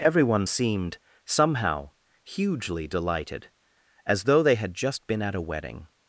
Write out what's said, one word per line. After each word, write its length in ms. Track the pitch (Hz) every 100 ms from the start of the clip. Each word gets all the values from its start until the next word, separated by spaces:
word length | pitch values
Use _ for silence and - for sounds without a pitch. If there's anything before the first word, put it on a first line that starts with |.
Everyone 460 | 156 165 127 107 95
seemed, 520 | - 123 101 87 - _ _ -
somehow, 640 | - 156 135 101 73 71 _ _ _
hugely 640 | - - 196 151 - 85 78
delighted, 600 | 90 87 82 76 67 - _ _ _ _ _ -
as 180 | 101
though 180 | 107 147
they 140 | 147 117
had 180 | 101
just 320 | 90 127 - -
been 140 | 107
at 140 | 101 95
a 60 |
wedding. 480 | 82 78 71 58 80 _